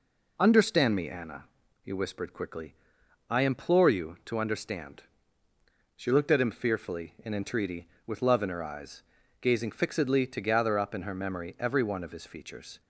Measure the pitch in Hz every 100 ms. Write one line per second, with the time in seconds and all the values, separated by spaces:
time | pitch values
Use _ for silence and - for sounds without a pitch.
0 | _ _ _ - 202 226 - - 127 101
1 | 78 87 80 71 - _ _ _ - 95
2 | 95 - 87 - - 82 78 _ _ _
3 | _ _ _ 120 139 127 - 175 175 98
4 | 80 87 - 113 110 107 - 92 71 -
5 | _ _ _ _ _ _ _ _ _ _
6 | - 135 147 143 123 - 120 110 - 85
7 | 82 - 113 104 98 113 98 87 - _
8 | - 107 123 120 98 87 78 73 71 -
9 | _ _ _ _ 127 117 113 - - -
10 | 131 135 131 - 104 110 113 104 101 104
11 | 101 95 98 92 85 - 120 135 110 95
12 | 85 82 - 80 - - - -